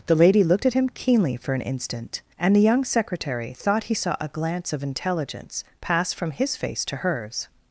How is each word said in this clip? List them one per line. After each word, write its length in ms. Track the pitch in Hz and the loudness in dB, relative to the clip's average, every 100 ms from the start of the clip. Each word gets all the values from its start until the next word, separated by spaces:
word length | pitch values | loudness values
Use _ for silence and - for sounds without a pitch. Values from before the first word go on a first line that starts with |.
| - | 2
The 80 | |
lady 280 | 160 170 208 | 6 8 6
looked 220 | 170 175 | 4 4
at 80 | 262 | 2
him 160 | 254 262 | 2 -2
keenly 420 | - - 240 160 127 | -2 2 4 2 -2
for 180 | - | -2
an 80 | 131 | -2
instant, 600 | - 131 - 117 113 - _ _ | -2 -6 -6 -8 -8 -12 _ _
and 180 | 180 | 4
the 60 | 202 | 6
young 240 | 214 247 | 6 4
secretary 680 | 262 240 208 175 147 123 117 | 2 -2 -2 -6 -4 -4 -6
thought 300 | 127 - 214 | -4 -2 -2
he 100 | - | -2
saw 200 | 220 180 - | -2 -2 -4
a 80 | 151 | -6
glance 420 | 156 160 175 - | -4 -4 -4 -4
of 120 | 143 | -4
intelligence 800 | 139 135 185 175 139 - - - - _ | -4 -4 -2 -2 -4 -8 -10 -12 -14 _
pass 320 | - 170 185 | -2 -2 -2
from 180 | - 165 | -4 -6
his 240 | 139 269 | -2 -4
face 300 | - 127 120 | -2 -6 -6
to 120 | - 135 | -8 -4
hers. 520 | 185 135 107 - - _ _ | -4 -4 -6 -10 -12 _ _